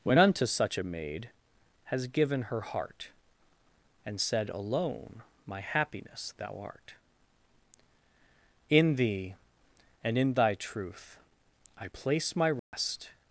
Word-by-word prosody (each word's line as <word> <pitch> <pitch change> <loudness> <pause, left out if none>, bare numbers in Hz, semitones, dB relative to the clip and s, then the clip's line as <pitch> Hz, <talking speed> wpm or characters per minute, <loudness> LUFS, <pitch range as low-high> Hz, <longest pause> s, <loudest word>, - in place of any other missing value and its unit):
When - - +5
unto 180 -7 +8
such 110 - +1
a - - -1
Maid 85 +4 -7 0.6
has 130 0 -3
given 140 -2 +1
her 115 0 -4
Heart, - - -7 1.0
And 105 -2 -7
said, 105 +2 +1
Alone 100 +1 -4 0.2
my 95 -1 -8
Happiness 150 +9 -3
thou - - -8
art, - - -14 1.8
In 155 0 +7
thee 95 -6 -1 0.7
and 115 +2 0
in 130 0 +4
thy 110 -5 +5
Truth 95 -2 -9 0.6
I - - -8
place 150 +6 -1
my 160 -1 +4
Rest. 125 -6 -3
120 Hz, 115 wpm, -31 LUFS, 100-145 Hz, 1.8 s, unto